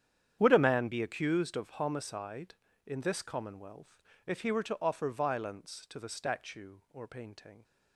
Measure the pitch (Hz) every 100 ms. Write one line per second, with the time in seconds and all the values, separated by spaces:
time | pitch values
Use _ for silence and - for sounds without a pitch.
0 | _ _ _ _ - 208 135 123 120 117
1 | 113 - 151 170 165 127 104 - 147 147
2 | - 107 101 113 180 - _ _ - 135
3 | 165 190 - 131 107 98 98 104 - _
4 | _ - - 180 233 220 208 220 165 -
5 | 143 120 147 123 107 101 - - - 131
6 | 110 - 147 120 - 113 98 98 _ 135
7 | 113 127 113 104 110 104 _ _ _